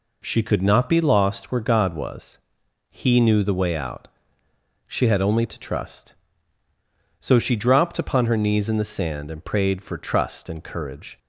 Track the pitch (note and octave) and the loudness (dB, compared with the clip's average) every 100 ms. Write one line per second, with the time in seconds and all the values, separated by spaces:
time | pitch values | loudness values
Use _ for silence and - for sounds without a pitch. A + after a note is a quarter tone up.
0 | _ _ - A#2 G#2+ G2 G2 G#2+ - E3 | _ _ -4 -4 0 0 4 2 2 0
1 | D#3+ G#2+ G2 - - B2 A2+ A2+ F#2+ E2 | 4 4 2 -2 -6 -4 0 0 0 -2
2 | A1+ - - - _ _ _ _ _ - | -6 -8 -16 -20 _ _ _ _ _ -4
3 | B2+ B2 A2+ G#2+ G2+ F#2 F2+ D#2+ C2 G1+ | 2 4 4 4 2 0 0 -2 -4 -10
4 | - _ _ _ _ _ _ _ _ - | -16 _ _ _ _ _ _ _ _ -2
5 | A#2+ G2 G2 A2 A#2 - - C#2 A1+ - | 2 2 2 0 -2 -8 -6 -6 -6 -16
6 | - _ _ _ _ _ _ _ _ _ | -20 _ _ _ _ _ _ _ _ _
7 | _ _ - B2 - A2+ A#2 C3+ E3+ - | _ _ 2 2 4 0 4 4 2 -2
8 | D3 C3 A#2+ A2 G#2 G#2 G#2 A2 G#2 - | -2 0 2 2 2 0 0 0 -2 -2
9 | E2+ D2 D2 D#2+ - G#2+ G2 F#2+ - E2+ | -4 -4 -8 -10 -4 0 0 0 -6 -10
10 | - G2+ B1+ - - D#2+ - F2 C#2+ C#2+ | -2 -2 -2 -6 -8 -10 -8 -8 -8 -10
11 | - - | -16 -20